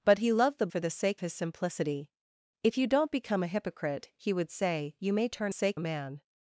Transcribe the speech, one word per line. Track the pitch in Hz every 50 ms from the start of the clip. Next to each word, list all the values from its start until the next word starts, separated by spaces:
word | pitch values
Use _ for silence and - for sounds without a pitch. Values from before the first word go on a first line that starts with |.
| _
But | 208 202
he | 196 226 233 226
loved | 220 240 285 285
the | - 220
for | 170 - 175
the | 170 165
sake | - - - 196 202 -
his | 185 170
simplicity." | - - 180 165 - - 185 175 - - 160 151 147 139 143 _ _ _ _ _ _ _ _ _ _ _ -
If | 226 - 262
you | 262
don't | 220 262 277 311 302
become | - 262 - - 214 185
a | 180 170
hypocrite," | 180 214 - 185 - - - 151 143 135 - - _
he | _ - 208
would | 190 180 170 -
say," | - - 202 180 170 151 147 147 - _
you | 185 196
may | 202 208 233 247
turn | - - 220 202
sake | 196 - 208 196 208
a | -
man | 180 160 160 147 139 135 135 143 _ _ _ _